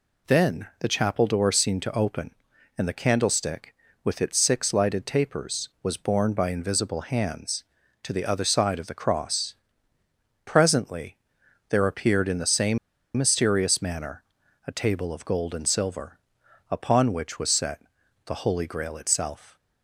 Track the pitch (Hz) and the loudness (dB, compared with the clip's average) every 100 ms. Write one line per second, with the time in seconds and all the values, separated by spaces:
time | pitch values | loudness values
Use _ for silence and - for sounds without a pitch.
0 | _ _ - 139 170 85 98 _ 117 - | _ _ 4 6 6 0 -10 _ -4 2
1 | 104 - 113 104 101 - - 92 - 113 | 0 2 2 4 4 4 0 0 -2 0
2 | 107 - 80 _ _ _ _ - 87 - | 0 -2 -8 _ _ _ _ -4 -4 0
3 | 127 117 110 - 80 80 - _ _ _ | 2 2 2 0 -4 -8 -14 _ _ _
4 | 104 - - - - 127 - 107 101 98 | -4 -2 -2 0 0 0 2 2 2 0
5 | - 143 139 - - - - _ 95 - | 0 0 0 -6 -8 -10 -10 _ -6 -4
6 | - 101 107 101 90 90 90 95 101 82 | 0 2 2 2 0 -2 -2 -2 -2 -6
7 | - 120 95 76 - - _ _ _ _ | -4 -2 -2 -6 -8 -10 _ _ _ _
8 | - 95 90 95 95 - 101 85 82 - | -6 -4 -2 -2 0 2 2 -2 -8 -4
9 | - 82 76 - - - _ _ _ _ | -2 -2 -2 -6 -6 -12 _ _ _ _
10 | _ _ _ _ - 156 160 139 - 87 | _ _ _ _ 2 4 6 4 -2 -10
11 | 69 _ _ _ _ _ _ 107 98 - | -10 _ _ _ _ _ _ 2 2 2
12 | 120 98 95 90 85 - 104 113 _ _ | 2 2 2 0 0 0 0 0 _ _
13 | _ 123 135 - 110 98 92 - 92 82 | _ 0 0 2 4 4 2 0 -2 -6
14 | 73 - _ _ _ _ - - 113 92 | -8 -12 _ _ _ _ -10 -2 -2 0
15 | 90 78 - 92 85 85 80 - 95 87 | -4 -6 -2 -2 -2 -4 -2 0 -2 -4
16 | 69 _ _ _ _ - _ 87 - 120 | -12 _ _ _ _ -20 _ -6 4 4
17 | 127 85 78 - 78 - 73 73 _ _ | 4 0 -6 -6 -2 0 -2 -8 _ _
18 | _ _ - 80 113 87 82 82 80 78 | _ _ -10 -2 0 0 -2 -6 -6 -8
19 | - - 78 76 - _ _ _ | -2 -2 -2 -8 -18 _ _ _